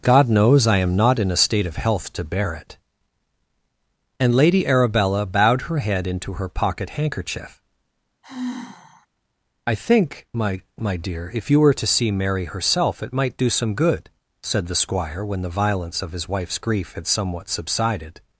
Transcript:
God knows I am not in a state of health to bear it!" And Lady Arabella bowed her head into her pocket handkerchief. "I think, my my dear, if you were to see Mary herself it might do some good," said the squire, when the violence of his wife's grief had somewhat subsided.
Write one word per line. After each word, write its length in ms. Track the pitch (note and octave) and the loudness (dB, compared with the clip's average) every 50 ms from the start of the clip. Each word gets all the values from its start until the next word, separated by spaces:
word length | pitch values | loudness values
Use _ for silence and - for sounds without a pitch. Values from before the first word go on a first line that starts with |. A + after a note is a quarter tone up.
| - | 4
God 260 | B2 B2 C#3 C#3+ A#2+ | 6 6 6 6 6
knows 360 | A2 G#2 G#2 A#2 C#3 C#3+ A2+ | 6 6 6 8 6 6 6
I 120 | A2+ G#2 | 4 2
am 180 | F#2+ F#2 F2+ F2+ | 2 2 2 2
not 240 | G2 A2 B2 C3 A#2+ | 4 4 2 2 2
in 100 | G2+ F#2+ | 0 0
a 80 | F2+ | 2
state 300 | E2+ - - A2+ G#2 F#2+ | 2 2 2 2 -2 -2
of 80 | F2 E2 | -2 -4
health 360 | - - A2+ A2 F2+ - - - | -2 -2 0 -2 -2 -4 -8 -8
to 100 | - F2 | -8 -6
bear 320 | D#2+ F2+ F#2+ G2+ G2+ F#2+ | -4 -2 -2 -2 -4 -6
it!" 240 | - - _ - _ _ _ _ _ _ _ _ _ _ _ _ _ _ _ _ _ _ _ _ _ _ _ _ _ _ _ _ _ | -10 -12 _ -20 _ _ _ _ _ _ _ _ _ _ _ _ _ _ _ _ _ _ _ _ _ _ _ _ _ _ _ _ _
And 140 | C3 B2 A#2+ | 2 4 4
Lady 320 | B2+ D3 E3+ F3 F#3+ - | 6 6 6 4 2 2
Arabella 600 | - C3+ B2+ B2 A2+ G#2 A2 G2+ F#2+ G2 G2+ G#2 | 2 2 2 2 2 2 2 2 2 0 0 -2
bowed 360 | F#2+ F#2 G2+ G#2 A2+ B2 C3 - | -2 2 4 4 4 4 2 -2
her 140 | - E3 | -4 -4
head 300 | D3+ G#2+ G#2+ G2 F#2 F2+ | -4 -2 -2 -2 -2 -2
into 260 | F2+ F2+ F2+ - - F#2 | -2 -4 -4 -6 -6 -6
her 160 | F2+ F#2+ F2+ | -6 -8 -6
pocket 420 | _ - A2 F#2+ F2 - G2 - | _ -2 -2 -2 -2 -4 -8 -8
handkerchief. 720 | - - D3+ D3+ - G2 F2 - - - - - - _ _ _ _ _ _ _ _ _ _ _ _ _ _ - C4+ B3+ B3+ B3 B3+ B3+ - - - - - - - - _ _ _ _ _ _ _ _ _ _ _ _ _ | -4 -4 -4 -4 -4 -6 -8 -8 -10 -10 -12 -14 -18 _ _ _ _ _ _ _ _ _ _ _ _ _ _ -16 -8 -6 -6 -6 -6 -8 -12 -16 -18 -20 -20 -20 -20 -20 _ _ _ _ _ _ _ _ _ _ _ _ _
"I 80 | A#2+ A2+ | -4 -4
think, 540 | - - - A#3 A#3 F3+ C#3 - - - _ | -2 2 4 4 4 4 2 -4 -16 -18 _
my 300 | - A2+ A2 G2+ F#2+ F#2 _ _ _ | -4 -2 -2 -2 -4 -6 _ _ _
my 200 | - G#2+ G#2 F#2 | -4 -4 -2 -2
dear, 340 | E2+ E2+ F#2+ E2+ E2 E2+ F2 A2 | -2 -4 -6 -6 -6 -8 -6 -6
if 160 | B2+ - - | -6 0 2
you 100 | C#3+ D3 | 4 6
were 140 | D3+ D3 C3 | 6 6 4
to 140 | - A#2 | 2 -2
see 240 | - - - B2 A2 | -2 0 0 0 0
Mary 340 | G2+ F#2+ G2 G2 G2 F#2+ F2+ | 0 0 0 0 0 -2 -4
herself 560 | E2 - F#2+ - - - F3+ E3+ B2 - - | -6 -8 -6 -4 -2 0 0 0 0 -2 -4
it 120 | G#2+ G#2+ B2 | -10 -6 -4
might 260 | C3+ C3+ B2+ - - | -2 -2 -2 -2 0
do 100 | C3 A#2+ | 0 0
some 240 | - - B2 A2 G2+ | 0 0 -2 -2 0
good," 380 | - D#3 F3 A2+ F#2 _ - _ _ _ _ _ _ - | 2 2 2 2 0 _ -16 _ _ _ _ _ _ -8
said 240 | - - G#2+ F2 | -2 -2 -2 -2
the 80 | E2+ F2 | -2 -4
squire, 500 | - - - G2+ F#2 E2 D#2 D#2 F2 G#2 | -4 -2 -2 -2 -4 -4 -4 -6 -8 -6
when 160 | G2+ G2+ F#2 | -4 -4 -4
the 160 | F#2 F2+ F2 | -4 -4 0
violence 460 | G2 G#2 G#2 G2+ F#2 F2 E2+ - - F#2+ | 0 2 2 2 0 -2 -6 -6 -8 -8
of 80 | E2+ | -6
his 180 | E2+ F2 - - | -6 -8 -6 -4
wife's 300 | F#2+ G2 F2+ - - - | -4 -4 -4 -6 -8 -6
grief 340 | - A#2 A2 G2+ F2 - - | -2 -2 -2 -2 -2 -6 -10
had 140 | F2 E2+ | -10 -4
somewhat 420 | - - - G2+ F#2 F2 E2+ - - | -4 -2 -2 -2 -4 -6 -6 -8 -8
subsided. 720 | - - E2 - - - A2+ A2+ A2+ - D#2+ D#2 - - _ _ _ | -8 -8 -6 -6 -4 -2 0 -2 -2 -4 -8 -12 -16 -20 _ _ _